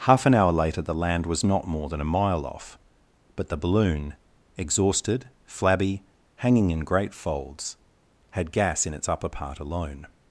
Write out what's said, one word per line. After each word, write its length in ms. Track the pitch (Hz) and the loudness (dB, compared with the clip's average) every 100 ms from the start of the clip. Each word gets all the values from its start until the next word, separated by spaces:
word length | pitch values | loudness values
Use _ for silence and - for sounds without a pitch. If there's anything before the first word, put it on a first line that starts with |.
Half 200 | - 131 | 6 6
an 80 | 139 | 6
hour 180 | 123 92 | 6 6
later 300 | 82 80 92 | 4 0 -2
the 140 | 78 | -4
land 320 | 80 87 85 82 | -2 0 0 0
was 160 | 82 | 0
not 240 | 98 98 90 | 2 0 0
more 200 | 78 73 | -6 -4
than 140 | 78 | -4
a 40 | |
mile 380 | 76 87 101 85 | -2 0 2 0
off, 360 | 69 - - - _ _ _ _ _ | -4 -10 -16 -20 _ _ _ _ _
but 140 | - - | -10 -6
the 60 | |
balloon, 600 | 78 87 104 101 76 73 - _ _ _ - | -4 0 2 2 0 -6 -12 _ _ _ -10
exhausted, 720 | 85 - 98 92 - 123 - _ | -2 2 2 2 -2 -4 -6 _
flabby, 580 | - - 95 92 98 95 - _ _ _ | -20 0 2 2 0 -2 -10 _ _ _
hanging 340 | 123 123 95 | 2 4 4
in 80 | 80 | 0
great 340 | 76 92 98 | 0 0 -2
folds, 640 | - 90 71 67 69 - - _ _ _ _ _ | -6 -6 -6 -8 -12 -14 -14 _ _ _ _ _
had 200 | - 80 | -6 -2
gas 360 | 107 95 80 82 | 0 0 0 -4
in 80 | |
its 120 | 76 - | -4 -4
upper 220 | 82 82 | -4 -4
part 300 | - 71 71 | -6 -10 -10
alone. 480 | 73 87 78 69 73 _ _ | -6 -4 -4 -8 -18 _ _